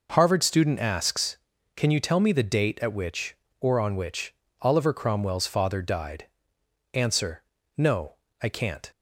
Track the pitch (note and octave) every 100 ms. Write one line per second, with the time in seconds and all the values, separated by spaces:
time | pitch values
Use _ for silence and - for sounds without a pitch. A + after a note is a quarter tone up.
0 | - - E3+ F3+ - D#3+ D3+ C3 A2+ F2+
1 | - - - - _ _ _ - D3+ D3+
2 | - F3 G#3+ D3+ G#2 G#2+ G#2 - A#2 G#2
3 | F2 - - _ _ _ C3 B2 G#2 F#2+
4 | E2+ - - _ _ _ B2 D#3 D3+ C3+
5 | A#2+ G#2 G2+ F#2 - G#2+ F#2+ G2 F2 F2+
6 | D2+ D2 - _ _ _ _ _ _ B2+
7 | A#2+ - F#2+ D#2 _ _ _ - D3+ G#2
8 | D2+ _ _ _ A2+ - A2 C#2+ - _